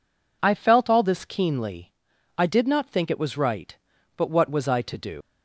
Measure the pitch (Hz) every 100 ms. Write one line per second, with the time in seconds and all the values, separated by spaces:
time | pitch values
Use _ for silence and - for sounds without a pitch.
0 | _ _ _ _ 196 208 - 233 233 226
1 | 190 180 - - 180 135 110 85 87 _
2 | _ _ _ - 175 220 247 294 - 180
3 | 165 156 147 143 135 104 76 - _ _
4 | _ - 160 165 156 147 135 123 - 117
5 | 101 76 - _